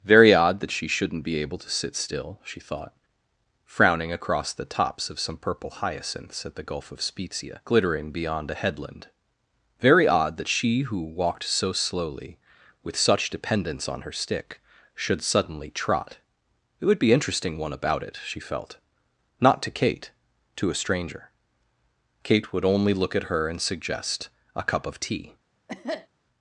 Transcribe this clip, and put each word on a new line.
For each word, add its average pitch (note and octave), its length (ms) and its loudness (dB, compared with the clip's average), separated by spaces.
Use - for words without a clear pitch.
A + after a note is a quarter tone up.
Very G#2+ 300 12
odd F2 280 6
that - 100 -6
she - 160 -6
shouldn't E2 360 -2
be D#2+ 160 -2
able D2+ 200 -4
to - 100 -18
sit - 260 -6
still, D2 480 -8
she - 160 -14
thought, D2 340 -10
frowning E2+ 460 2
across E2+ 400 -2
the - 140 -10
tops - 440 -2
of D#2 100 -12
some - 180 -8
purple - 320 -6
hyacinths - 760 -8
at - 100 -12
the - 80 -12
Gulf D2 280 -10
of - 100 -12
Spezia - 640 -10
glittering E2 460 2
beyond D#2+ 380 -4
a D#2 60 -6
headland; D2 520 -6
very D3 280 8
odd D#2+ 300 2
that - 100 -6
she, A#2+ 340 0
who G#2 200 -4
walked E2+ 420 -2
so - 280 0
slowly, - 640 -4
with - 140 -6
such - 320 2
dependence E2 580 -4
on C2+ 160 -8
her - 100 -10
stick, - 500 -8
should - 280 -2
suddenly D#2 480 -2
trot. - 480 -2
It - 60 -4
would G3+ 140 2
be A#2 120 6
interesting - 460 0
one D2+ 160 -4
about D2 280 -2
it, - 220 -12
she - 160 -10
felt. - 380 -8
Not C3+ 240 6
to - 60 -6
Kate, - 420 -2
to F#2 140 0
a D#2 40 -2
stranger. F2 560 -4
Kate G#2+ 300 2
would F#2 100 0
only G2+ 300 4
look F#2 200 0
at G2 100 0
her D#2+ 240 -2
and E2+ 120 -6
suggest - 720 -6
a - 80 -4
cup - 220 -2
of D2+ 120 -8
tea. - 360 -8